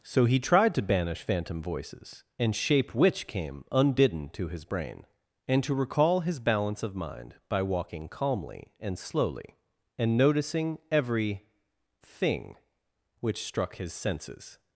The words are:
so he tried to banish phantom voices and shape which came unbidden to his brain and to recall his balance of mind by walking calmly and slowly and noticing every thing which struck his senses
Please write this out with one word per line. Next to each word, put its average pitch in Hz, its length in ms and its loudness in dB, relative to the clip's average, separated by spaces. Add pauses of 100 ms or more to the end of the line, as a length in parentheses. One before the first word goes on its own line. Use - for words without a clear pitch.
so 127 220 4
he 127 140 4
tried 190 360 4
to 135 60 2
banish 90 400 0
phantom 82 400 -2
voices - 600 -8 (160)
and 113 160 2
shape - 400 2
which 170 320 2
came 71 440 -6
unbidden 123 600 4
to 92 160 -4
his 80 180 -8
brain 64 420 -6 (420)
and 131 160 2
to 139 120 -2
recall 147 460 2
his 160 180 -4
balance 104 440 0
of 98 120 -6
mind 60 400 -8 (140)
by 98 140 0
walking 87 440 -4
calmly 87 720 -6
and 98 180 -4
slowly - 580 -4 (420)
and 113 200 2
noticing 151 600 2 (120)
every 113 540 0 (560)
thing 64 540 -4 (640)
which 110 240 -2
struck - 340 -4
his 87 180 -8
senses - 640 -8 (160)